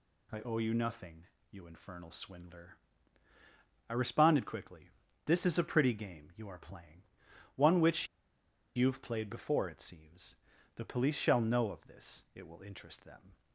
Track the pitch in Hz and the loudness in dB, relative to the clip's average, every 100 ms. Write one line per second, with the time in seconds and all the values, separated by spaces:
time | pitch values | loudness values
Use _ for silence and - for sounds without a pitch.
0 | _ _ _ 107 120 113 113 117 117 - | _ _ _ -8 -4 -2 0 0 0 -4
1 | 90 80 87 _ _ 98 85 82 - 87 | -14 -16 -20 _ _ -16 -14 -14 -12 -12
2 | 85 - - 90 87 87 87 - _ _ | -10 -10 -10 -12 -14 -16 -18 -20 _ _
3 | _ _ _ - - - _ _ _ 120 | _ _ _ -20 -20 -20 _ _ _ -2
4 | 123 - 156 151 - 107 - 85 76 _ | 2 6 8 6 2 -8 -8 -18 -20 _
5 | _ _ - 170 185 160 160 160 131 107 | _ _ 0 2 2 0 2 4 4 0
6 | 101 80 90 90 104 90 - 87 80 85 | -8 -12 -16 -12 -10 -10 -12 -14 -14 -20
7 | _ _ - - - - 147 175 160 - | _ _ -20 -20 -18 4 6 8 4 4
8 | - _ _ _ _ _ _ 123 127 127 | -6 _ _ _ _ _ _ 2 2 2
9 | - 113 107 117 - 143 92 78 - 82 | -4 -4 -4 -8 -2 0 0 -6 -12 -12
10 | 78 87 - - _ _ _ - 113 123 | -20 -18 -18 -18 _ _ _ -12 -6 0
11 | 135 151 - 123 113 123 110 87 - - | 0 2 4 4 4 2 0 -4 -14 -16
12 | - - _ 101 87 82 101 - 85 - | -14 -14 _ -16 -14 -14 -14 -14 -14 -16
13 | - 73 - - _ | -16 -20 -20 -20 _